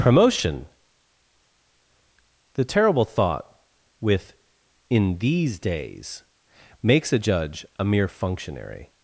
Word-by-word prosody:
Promotion! 120 - +5 1.9
The 135 - 0
terrible 200 - +4
thought, - - -2 0.4
with 100 -5 -1 0.5
in 100 -7 +2
these 135 - 0
days - - -7 0.6
makes 140 +7 +4
a 130 - +3
judge 85 -8 -2
a - - -1
mere 100 0 +2
functionary. 90 +1 -8
110 Hz, 95 wpm, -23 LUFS, 95-130 Hz, 1.9 s, Promotion